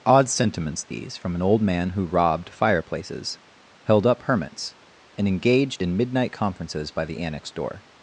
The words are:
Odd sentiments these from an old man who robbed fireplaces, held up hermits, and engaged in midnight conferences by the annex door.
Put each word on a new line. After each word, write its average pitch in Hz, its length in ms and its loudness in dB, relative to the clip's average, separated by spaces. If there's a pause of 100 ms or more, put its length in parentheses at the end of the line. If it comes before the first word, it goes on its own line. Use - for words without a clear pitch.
Odd 131 240 6
sentiments 82 540 -2
these - 320 -10
from 87 200 -6
an 87 80 -2
old 107 180 4
man 92 300 0
who 95 160 -2
robbed 85 420 2
fireplaces, 80 880 -2 (460)
held 107 240 4
up 123 160 0
hermits, - 520 -4 (400)
and 101 120 0
engaged 123 560 2
in 90 160 0
midnight 123 340 0
conferences 82 580 -6
by - 140 -4
the 78 160 -8
annex 78 320 -8
door. 76 320 -8 (200)